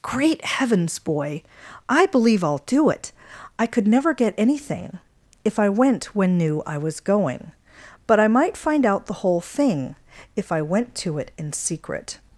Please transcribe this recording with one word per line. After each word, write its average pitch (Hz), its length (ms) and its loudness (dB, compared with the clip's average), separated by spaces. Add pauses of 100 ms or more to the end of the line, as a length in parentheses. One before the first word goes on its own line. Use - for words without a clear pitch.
"Great 294 440 0
Heavens, 202 540 0
boy, 147 420 -4 (460)
I 311 200 4
believe 226 360 4
I'll 147 220 -2
do 277 240 2
it. - 240 -2 (480)
I 226 80 0
could 226 200 0
never 269 260 4
get 220 240 0
anything 220 640 -2 (440)
if - 160 -2
I 208 100 4
went 240 460 2
when 185 220 2
knew 156 280 0
I 156 120 -8
was 151 240 -6
going, 196 500 -2 (560)
but 220 120 6
I 214 80 4
might 247 300 2
find 302 280 2
out 196 220 0
the 190 80 -6
whole 175 260 0
thing 165 540 -2 (420)
if 196 160 -6
I 160 80 0
went 196 340 -2
to 151 240 -6
it - 180 -8
in 151 160 -8
secret. - 680 -8 (180)